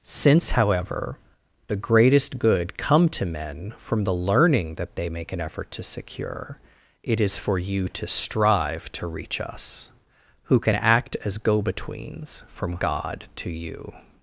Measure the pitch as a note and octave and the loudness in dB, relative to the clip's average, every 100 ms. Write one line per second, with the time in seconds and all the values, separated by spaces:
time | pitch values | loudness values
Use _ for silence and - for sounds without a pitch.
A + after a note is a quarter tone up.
0 | - - D3 D#3+ - - G#2 F2+ F#2 E2 | -2 4 6 6 6 4 2 0 -2 -6
1 | - - _ _ _ _ _ G2+ - A2+ | -6 -8 _ _ _ _ _ -6 2 6
2 | B2 C#3 - A#2+ A2+ F#2 F2 - - D3+ | 6 6 2 2 2 2 0 -6 2 4
3 | F3 - F#2 D#2 D#2 D2 G2 - - A2 | 4 2 -2 -4 -8 -8 -10 -12 -4 0
4 | G2 F2+ F2+ G#2+ E3+ B2+ D#2+ D#2+ F2+ - | 0 0 2 4 4 4 -2 -6 -6 -4
5 | E2+ E2 E2 F2+ E2 - E2+ - - - | -6 -6 -6 -6 -6 -8 -6 -2 -2 -2
6 | - - F#2 - - C#3+ _ _ _ _ | -6 -8 -8 -8 -12 -16 _ _ _ _
7 | - A2 G2+ - - F#2+ F#2 G2 F#2 - | -4 2 2 2 0 -2 -2 -4 -4 -4
8 | - - - A2 G#2+ G2 D2+ D#2 - - | 0 2 2 2 2 2 0 -6 -8 -8
9 | F2 E2 - - - - - - - _ | -6 -8 -8 -8 -8 -6 -6 -6 -10 _
10 | _ _ _ _ _ B2 - G#2+ A2 A#2 | _ _ _ _ _ 2 2 2 4 2
11 | - - G#2 G2+ - G#2+ G2 - - G2+ | 0 -6 -4 -2 0 0 0 -4 -8 -10
12 | - - D3+ - - - F2 F2 E2+ D2+ | -10 -8 -6 -6 -8 -8 -6 -4 -2 -2
13 | D2+ - - - - E2 E2 E2 - - | -6 -10 -10 -10 -8 -8 -8 -10 -14 -16
14 | - _ | -20 _